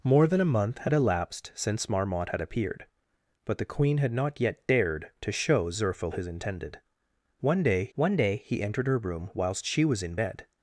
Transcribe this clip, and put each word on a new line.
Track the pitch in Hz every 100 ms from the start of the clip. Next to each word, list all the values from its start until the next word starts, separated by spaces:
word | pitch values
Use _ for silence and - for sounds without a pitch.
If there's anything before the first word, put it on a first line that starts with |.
More | 131 143
than | 160 185
a |
month | 180 113 101 -
had | -
elapsed | 147 120 87 85 - -
since | - - 107 -
Marmotte | 98 98 87 87
had | 90
appeared, | 85 - 95 - - _ _ _ _ _
but | - 107
the |
Queen | 104 - 143 147
had | 143
not | 117 143 -
yet | 117 - -
dared | 131 90 78 - _
to | -
show | - - 135 85
Zirphil | 92 104 - 85
his | 87 87
intended. | 85 104 92 - - _ _ _ _ _ _
One | 131 185
day | 147 92 101
one | - 165 190
day | 104 104
he | - 120
entered | 104 107 131
her | 131
room | 98 82 90
whilst | - 92 98 -
she | - 156
was | 110
in | 87
bed. | 87 107 - - _